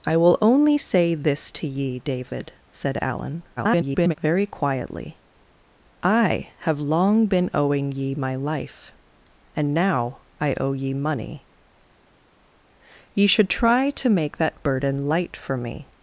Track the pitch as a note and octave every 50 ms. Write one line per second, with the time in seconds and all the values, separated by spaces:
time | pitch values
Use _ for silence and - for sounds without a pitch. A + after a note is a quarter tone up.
0 | - D#3 D#3+ E3 E3+ F3 F3 - - A3 B3 C#4+ D4 D4+ D4 C#4+ - - - F3+
1 | E3+ E3+ E3 D3+ C#3+ D#3 C#3 - - - - - - C#3+ C3+ C3+ C#3 C3 B2+ B2+
2 | - - C3 B2+ B2 - B2 B2 - - - _ _ _ - - - C#3 C3+ -
3 | - C3 A2+ - - C3 C#3+ E3+ - - - B2 A#2 G#3 A#3 E3+ D#3 C#3 C#3 F3
4 | E3+ F3 - - - D#3 E3 F#3+ G3+ G3+ - - C#3+ C#3+ C3+ B2+ A#2+ - - -
5 | - D3+ - _ _ _ _ _ _ _ _ _ _ _ _ _ _ _ _ _
6 | - F3+ G#3 A#3 A3+ E3 A2+ - C2+ - - _ - E3+ D#3 C#3+ D3 C#3+ D#3 E3
7 | F#3 G3+ G#3+ A3+ A3+ G3 F#3+ F3+ F3+ - - - D3 C#3+ D3 C#3+ C#3 C#3 C3+ C3+
8 | C3+ C3+ C3+ C#3+ C3+ C3 C3 C3 C3+ D3 D#3+ C#3 C#3 C#3 - - - - - _
9 | _ _ _ _ _ _ _ _ _ _ _ D#3 D3 C#3+ C#3+ E3 F#3 G3 D#3+ C3
10 | A#2+ A#2+ C#3 - _ _ _ _ D#3 D3 - - C3+ C#3 C#3 C3+ C3+ C3+ C3+ C#3
11 | C#3 D#3 D3+ A#2 G#2+ A2+ C3+ C#3 _ _ _ _ _ _ _ _ _ _ _ _
12 | _ _ _ _ _ _ _ _ _ _ _ _ _ _ _ _ _ - - -
13 | - _ _ G3 G3+ G3 - - G3+ - - - A#3+ A#3 A#3+ B3+ C4+ C#4+ C#4 -
14 | - B3 G#3 F3 D#3 D3 - - E3 D3 - - _ C#3 C3+ C3 C#3 C#3 C3+ C#3
15 | C#3 C#3+ D#3 F3 F3+ - - - - - C3+ B2+ B2 A#2+ C3+ - C#3 - _ _